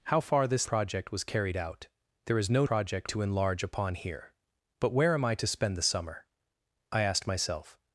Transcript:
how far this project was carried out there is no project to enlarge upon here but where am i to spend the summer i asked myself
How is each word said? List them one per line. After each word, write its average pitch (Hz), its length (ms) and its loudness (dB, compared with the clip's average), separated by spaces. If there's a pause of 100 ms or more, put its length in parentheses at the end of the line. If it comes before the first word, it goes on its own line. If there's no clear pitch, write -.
how 101 140 2
far 139 280 2
this 123 220 0
project 101 440 -2
was 95 140 -6
carried 95 320 0
out 82 300 -6 (400)
there 113 120 2
is 101 120 0
no 135 140 4
project 101 440 -2
to 107 120 -4
enlarge 98 420 0
upon 95 320 -2
here - 380 -10 (460)
but 113 140 2
where 156 200 4
am 139 120 2
i 113 100 2
to - 120 -2
spend 101 300 0
the 85 60 -2
summer 85 440 -2 (680)
i 110 80 4
asked 98 260 2
myself 90 500 -4 (180)